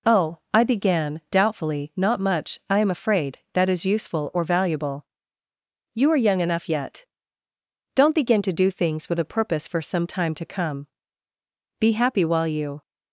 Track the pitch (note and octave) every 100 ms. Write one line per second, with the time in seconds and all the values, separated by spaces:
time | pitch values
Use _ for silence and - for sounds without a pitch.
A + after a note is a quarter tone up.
0 | A#3 A3 D#3+ E3+ _ - A#3 A3+ G3 E3+
1 | D3+ D#3 _ F#3+ G#3 - D#3 D3 D3 -
2 | F#3+ A#3 F#3+ E3+ - - _ G3 G#3+ F3+
3 | - G3+ C#3 - _ - F#3 F3+ F#3+ G#3+
4 | - D#3+ D3 F3+ E3 F3+ F#3+ D3+ D3 C#3
5 | _ _ _ _ _ _ _ _ _ A3
6 | C#4+ D#4 A3 F#3+ F3 E3+ - D#3 C3+ -
7 | _ _ _ _ _ _ _ _ _ -
8 | D4+ D#4 B3 G#3+ F#3+ F3 F#3 - E3 D#3
9 | - E3+ D#3+ A3+ G#3+ D#3 - E3+ - F3
10 | E3+ - E3 D#3+ E3 - E3 C#3 C#3+ _
11 | _ _ _ _ _ _ _ _ A3 G#3+
12 | B3 G3+ E3 E3 E3 D3+ D3 C#3+ _ _
13 | _